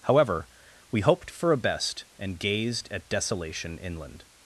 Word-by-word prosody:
However, - - +5 0.4
we 110 - +2
hoped 175 - +4
for 170 -1 +1
a 155 - +6
best, 120 - 0
and 95 -4 -7
gazed 110 +3 0
at - - -7
desolation 85 0 -2
inland. 85 -4 -11
100 Hz, 150 wpm, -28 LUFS, 85-115 Hz, 0.4 s, a